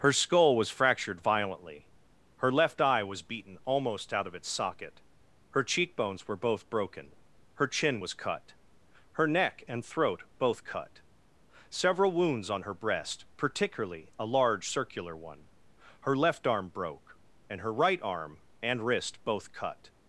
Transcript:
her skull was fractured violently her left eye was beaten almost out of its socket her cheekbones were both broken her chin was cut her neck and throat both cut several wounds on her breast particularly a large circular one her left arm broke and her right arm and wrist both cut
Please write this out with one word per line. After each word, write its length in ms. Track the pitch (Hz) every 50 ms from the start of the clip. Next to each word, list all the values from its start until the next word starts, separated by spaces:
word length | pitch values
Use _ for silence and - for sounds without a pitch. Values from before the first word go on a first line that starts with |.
her 120 | - 143 131
skull 420 | - - - 175 175 165 151 127
was 160 | 113 107 -
fractured 500 | - - 135 131 123 - - 110 95 85
violently 680 | - 110 107 107 104 98 92 - 87 82 76 73 - - - - - _ - _ _ _ _
her 140 | - - 127
left 300 | 127 147 165 151 - -
eye 220 | 156 135 127 113 101
was 180 | 98 98 92
beaten 380 | - - 117 110 95 95 92 85 -
almost 460 | 127 135 139 135 123 107 95 - -
out 140 | 117 101 98
of 80 | 92 87
its 160 | 87 - -
socket 540 | - - 117 95 87 - - 73 _ - _ _ _ _ _ _ _ _ _ _
her 140 | - 135 127
cheekbones 640 | - - 170 175 - - - 117 98 95 90 -
were 200 | - 107 92 123
both 240 | 117 110 98 - _
broken 420 | 117 110 98 90 - - 69 71 - - - - - - - - -
her 100 | - 143
chin 340 | 135 - - - 151 131 104
was 140 | 92 87 -
cut 400 | - - 101 85 - - - - - - - - - - _ - - - - - -
her 80 | 160
neck 340 | 156 151 180 180 120 - - -
and 180 | - 123 120 117
throat 380 | - - 160 156 113 90 - - - -
both 260 | - 131 123 110 - -
cut 380 | - - 92 71 - - - - _ - _ _ _ _ _ _ _ - - - -
several 440 | - - - 180 185 170 196 196 175
wounds 360 | 170 180 165 139 113 95 92
on 120 | 104 98
her 160 | 90 104 98
breast 500 | - - 110 95 82 78 - - - - - -
particularly 760 | - - 139 - - 202 196 - - 110 92 87 82 80 - - -
a 80 | 113
large 420 | 110 127 135 127 117 107 92 -
circular 500 | - - 139 127 - - 107 90 85 82
one 300 | 80 82 80 73 71 - - - - - - - - - - - -
her 160 | - 135 139
left 280 | 135 156 170 151 - -
arm 260 | 131 113 101 92 87
broke 460 | - 101 90 82 71 - _ - - - - - - - - -
and 120 | 104 90
her 120 | 95 110
right 300 | 110 120 156 185 190 -
arm 400 | - 101 92 85 80 76 76 - - - - -
and 240 | - 117 127 120 107
wrist 380 | 123 120 92 - - - -
both 300 | - 120 110 98 - -
cut 400 | - - 101 85 71 _ - - _ _ _